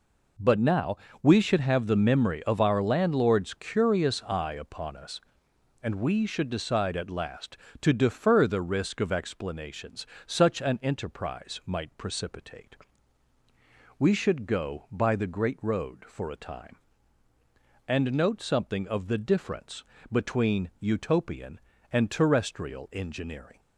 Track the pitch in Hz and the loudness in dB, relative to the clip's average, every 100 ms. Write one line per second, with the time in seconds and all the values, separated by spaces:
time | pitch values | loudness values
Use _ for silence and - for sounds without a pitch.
0 | _ _ _ - 101 107 123 175 80 104 | _ _ _ 0 2 4 4 2 -2 -6
1 | - - 135 208 - 175 131 131 110 104 | -10 2 8 8 6 0 2 0 4 4
2 | 107 135 110 78 - 110 107 101 98 139 | 6 4 2 0 -2 2 2 2 2 0
3 | 185 143 120 113 87 - - 214 226 202 | 0 2 4 4 2 -12 -4 0 2 2
4 | 147 117 - 92 78 73 71 - 78 67 | 0 -2 -4 -4 -4 -8 -12 -10 -10 -10
5 | 69 - _ _ _ _ _ _ 117 98 | -16 -18 _ _ _ _ _ _ -6 -2
6 | 127 214 220 - 139 117 - 113 98 87 | -2 0 -2 -2 -4 -4 -2 0 0 -2
7 | 90 90 78 65 - - - - 160 120 | -4 -6 -6 -8 -18 -20 -20 -2 0 2
8 | 127 - 214 233 120 98 87 98 95 - | 2 2 4 4 4 0 0 -2 -4 -4
9 | 98 87 - - 95 78 73 - - - | -2 -2 -4 -10 -8 -8 -10 -12 -14 -16
10 | - - - - 170 - 135 123 131 139 | -18 -20 -10 4 4 4 -2 -2 -2 -4
11 | 87 - 85 64 - - - 90 80 - | -8 -6 -8 -8 -14 -14 -6 -6 -6 -10
12 | 95 - 87 - - - _ - - _ | -8 -8 -8 -12 -18 -20 _ -20 -20 _
13 | _ _ _ _ _ _ _ _ - _ | _ _ _ _ _ _ _ _ -20 _
14 | 151 202 - 160 101 101 73 71 _ 95 | 2 4 2 0 -2 -2 -2 -8 _ 0
15 | 113 107 98 90 113 - 107 104 67 65 | 2 2 -2 -2 -2 -2 -4 -2 -4 -10
16 | - - 82 73 - 64 - - _ _ | -20 -10 -8 -8 -12 -14 -14 -20 _ _
17 | _ _ _ _ _ _ _ _ - 131 | _ _ _ _ _ _ _ _ -2 0
18 | 131 135 180 226 - 131 - 98 92 107 | 2 2 0 0 -2 -2 0 -4 -2 -4
19 | 92 113 113 190 - 71 - - _ - | -2 -4 0 0 0 -10 -10 -18 _ -20
20 | - 117 - 123 113 101 92 _ 104 107 | -2 -2 0 0 2 2 -2 _ -2 -2
21 | - 165 - 65 64 92 _ _ _ 120 | 2 0 0 -12 -12 -16 _ _ _ 0
22 | 110 - 156 135 - - 76 65 71 95 | 0 2 4 4 0 -8 -8 -8 -10 -8
23 | 87 76 82 73 64 - _ | -8 -8 -10 -10 -14 -20 _